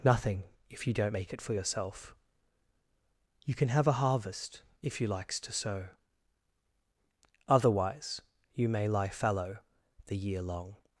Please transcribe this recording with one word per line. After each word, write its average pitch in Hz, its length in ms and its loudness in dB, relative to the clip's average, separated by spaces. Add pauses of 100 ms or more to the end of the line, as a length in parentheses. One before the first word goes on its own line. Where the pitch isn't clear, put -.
"Nothing, 110 400 4 (260)
if - 180 -6
you 123 60 0
don't 104 200 0
make 95 220 -4
it 120 80 -10
for 113 140 -4
yourself. 98 640 -4 (1300)
You 135 100 0
can 135 140 2
have 143 180 4
a 147 60 6
harvest 127 720 0 (200)
if - 180 -6
you 117 60 2
likes 95 340 -4
to - 120 -12
sow. 95 360 -6 (1600)
Otherwise, 110 720 4 (340)
you 120 140 2
may 107 200 0
lie 101 200 2
fallow 98 500 -2 (480)
the 101 100 -4
year 98 260 -2
long. 90 340 -6 (240)